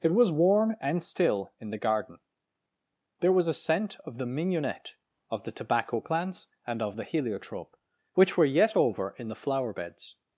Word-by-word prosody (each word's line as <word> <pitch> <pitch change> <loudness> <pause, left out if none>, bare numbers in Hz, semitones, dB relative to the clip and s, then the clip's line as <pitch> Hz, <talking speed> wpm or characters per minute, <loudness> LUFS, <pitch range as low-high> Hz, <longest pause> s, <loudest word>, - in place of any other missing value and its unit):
It 165 -1 +3
was 235 -2 +5
warm 200 +8 +4
and 175 0 0
still 165 - 0
in 110 - -9
the 110 - -5
garden. 110 0 -1 1.0
There 180 - +4
was 180 -2 +4
a 160 - +2
scent 185 +7 +2
of 120 - -11
the 130 - -3
mignonette, 155 +3 -3 0.3
of - - -5
the - - -7
tobacco - - -1
plants, 175 +3 -3 0.2
and 120 -1 -4
of 105 -1 -3
the - - -5
heliotrope, 125 -11 -5 0.4
which 190 0 +5
were 165 - +7
yet 195 +10 +3
over 100 - +1
in 115 - -8
the 110 - -6
flower 135 -6 -2
beds. 85 -2 -7
160 Hz, 180 wpm, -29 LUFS, 115-180 Hz, 1.0 s, were